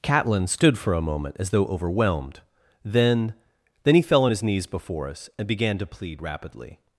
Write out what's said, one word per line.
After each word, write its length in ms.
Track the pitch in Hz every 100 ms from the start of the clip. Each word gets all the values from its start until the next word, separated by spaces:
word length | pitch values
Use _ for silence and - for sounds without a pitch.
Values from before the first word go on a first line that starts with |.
Catlin 460 | - 147 120 104 90
stood 320 | - 165 123
for 140 | -
a 80 | 85
moment 340 | 80 76 71 -
as 120 | 92
though 160 | 107 98
overwhelmed; 720 | 90 85 95 107 80 67 - _ _ _ _
then 520 | 107 117 120 120 110 - _ _ _ _
then 120 | -
he 60 | 170
fell 220 | - 147
on 80 | 131
his 140 | 104
knees 240 | 110 98 90
before 400 | 92 - 82 69
us 220 | 71 - -
and 80 | 104
began 320 | 101 113 101
to 80 | 101
plead 360 | - 90 73
rapidly. 580 | 78 76 - 57 60 - _